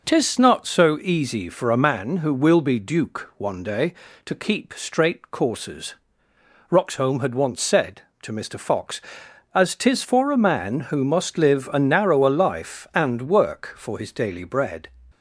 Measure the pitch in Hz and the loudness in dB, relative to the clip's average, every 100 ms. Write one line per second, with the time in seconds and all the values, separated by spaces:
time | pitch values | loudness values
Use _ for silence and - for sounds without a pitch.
0 | - 320 - - 254 226 - - 165 151 | 2 2 2 4 4 4 0 4 4 4
1 | 185 170 127 113 87 - 123 117 147 113 | -2 0 0 -4 -6 -4 0 2 2 0
2 | 104 180 156 131 151 170 143 120 98 160 | -4 -4 -2 2 4 4 2 -2 -2 -2
3 | 131 - - _ 101 92 90 101 165 - | -2 -6 -16 _ -8 -6 -6 -2 -2 -4
4 | - - - - - 196 - - - - | -20 -20 -10 -8 -2 -2 -4 -14 -6 2
5 | 165 - - - 135 104 - 80 - - | 2 0 -12 -4 -2 -2 -10 -12 -14 -16
6 | _ _ _ _ _ _ _ 175 170 - | _ _ _ _ _ _ _ 2 2 -2
7 | 131 135 131 120 139 - - 190 90 - | 0 0 -2 0 -2 -2 2 2 0 -12
8 | _ _ - 110 98 - - 117 - - | _ _ -10 -10 -8 -12 -2 -2 -2 -16
9 | - - - - _ 190 180 - 254 262 | -16 -20 -20 -20 _ 0 0 2 0 0
10 | - 247 277 277 208 135 92 135 131 147 | 0 0 2 2 2 0 -2 -6 -4 -2
11 | 135 165 - - 151 139 131 143 135 170 | 0 0 -2 2 4 2 0 0 2 2
12 | 208 143 135 143 180 82 - - - 180 | 4 4 4 2 0 -2 -10 -16 -4 -2
13 | 143 120 131 202 92 73 - - - 98 | 0 -2 0 2 2 -4 -14 -12 -10 -8
14 | 107 - 110 87 87 131 123 82 - - | -8 -6 -6 -6 -6 -4 -4 -8 -16 -20
15 | - _ | -20 _